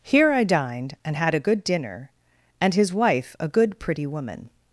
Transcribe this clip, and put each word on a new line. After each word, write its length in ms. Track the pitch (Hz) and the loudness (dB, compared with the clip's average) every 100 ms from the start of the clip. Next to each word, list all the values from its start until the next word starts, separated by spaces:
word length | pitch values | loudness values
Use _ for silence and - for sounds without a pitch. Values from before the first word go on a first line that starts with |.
Here 280 | - 277 311 | 4 4 4
I 120 | 277 | 2
dined 520 | 208 165 131 120 131 - | 2 2 0 -6 -8 -10
and 100 | - | -8
had 200 | 147 165 | -2 0
a 80 | 156 | 0
good 240 | 165 220 | 0 0
dinner, 480 | - 175 120 95 139 _ _ _ _ _ | 0 -2 -4 -12 -16 _ _ _ _ _
and 120 | 190 | 2
his 200 | 185 202 | 2 0
wife 420 | 190 233 131 - - | 2 2 0 -4 -8
a 80 | 160 | -2
good 320 | 220 226 - | 2 0 -2
pretty 260 | - 151 143 | -6 -4 -4
woman. 440 | 151 123 87 - _ _ | -6 -8 -12 -16 _ _